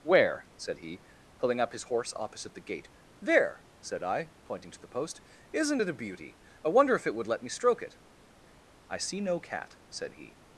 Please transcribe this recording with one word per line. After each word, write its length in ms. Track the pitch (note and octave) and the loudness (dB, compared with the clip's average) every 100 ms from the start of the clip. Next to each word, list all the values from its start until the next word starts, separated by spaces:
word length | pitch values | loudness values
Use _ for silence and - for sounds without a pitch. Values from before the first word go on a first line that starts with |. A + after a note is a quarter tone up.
"'Where?' 420 | D3+ F3 G2 B1+ - - | 8 8 8 2 -10 -12
said 220 | - D#2 | -8 -8
he, 240 | E2 F2 - - - - | -8 -12 -14 -20 -20 -2
pulling 220 | B2+ A#2+ | 0 2
up 120 | A#2 | 0
his 120 | A#2 | -2
horse 300 | - A#2+ B2 | -2 -2 -2
opposite 380 | - G#2+ - - | -6 -8 -8 -14
the 80 | G2 | -14
gate. 280 | F2 E2 - - - - | -8 -10 -10 -20 -20 -8
"'There,' 440 | G#3+ D#4+ G2+ - - - | 2 4 4 -2 -20 -18
said 240 | - F2+ | -8 -4
I, 280 | F2 A#2 D#3+ - | -2 -2 -4 -14
pointing 280 | - F#2+ F2 | -10 -10 -10
to 80 | - | -18
the 80 | - | -10
post, 340 | B2 D#3+ - - - - | -6 -6 -10 -18 -20 -6
'Isn't 280 | D4 D4+ C#4+ | -2 0 0
it 100 | F#3+ | 0
a 40 | |
beauty; 460 | B2 A2 F2+ D2 - - - | -2 -8 -8 -14 -18 -20 -4
I 40 | D#3 | 4
wonder 260 | A3 C#4+ | 6 6
if 120 | G3+ D#3 | 4 0
it 80 | |
would 120 | A2 G#2+ | -2 -2
let 160 | A2+ | -2
me 60 | B2 | -2
stroke 340 | - B3 A3+ | 2 2 2
it!' 160 | - - - - - - - - - - - | -4 -14 -20 -20 -20 -20 -20 -20 -20 -20 -10
"'I 100 | F#2 | -6
see 220 | - F#3 | -4 -4
no 180 | G3 E3+ | -2 -2
cat,' 380 | - F2+ - - - | -4 -8 -8 -18 -16
said 260 | - - | -10 -10
he. 240 | - B1 - - | -10 -20 -20 -20